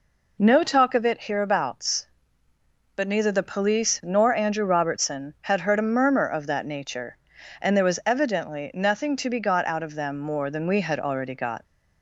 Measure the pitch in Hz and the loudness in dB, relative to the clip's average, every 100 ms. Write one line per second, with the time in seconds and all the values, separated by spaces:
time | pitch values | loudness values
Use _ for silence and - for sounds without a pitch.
0 | _ _ _ - 208 269 339 277 254 247 | _ _ _ 2 6 6 4 4 4 2
1 | 233 226 - 208 202 190 135 - - - | 0 -2 -4 -4 0 0 0 -4 -4 -4
2 | - _ _ _ _ _ _ _ _ - | -6 _ _ _ _ _ _ _ _ -6
3 | 196 208 214 196 185 202 202 220 226 - | -2 0 2 0 -2 -2 0 2 0 -2
4 | 170 196 226 226 214 202 202 175 165 - | 0 2 4 2 0 -2 2 2 2 -2
5 | - 139 139 - - 196 180 208 220 233 | -4 -6 -10 -12 -2 0 2 0 2 2
6 | 269 262 147 156 147 143 151 147 143 123 | 2 2 0 -2 -2 -4 -4 -8 -8 -8
7 | 120 - _ - - - 196 202 185 175 | -10 -14 _ -20 -20 -6 2 4 4 2
8 | 214 254 294 180 151 147 147 - 202 208 | 0 0 0 -2 -4 -8 -8 -2 0 0
9 | 294 269 254 240 208 180 - 160 160 151 | -2 -2 -2 -2 0 0 0 -4 -6 -6
10 | 143 143 151 151 139 151 165 202 160 147 | -6 -6 -4 -4 -4 -4 -2 -2 -2 -4
11 | 143 135 131 127 123 113 _ _ _ _ | -2 -4 -6 -6 -6 -6 _ _ _ _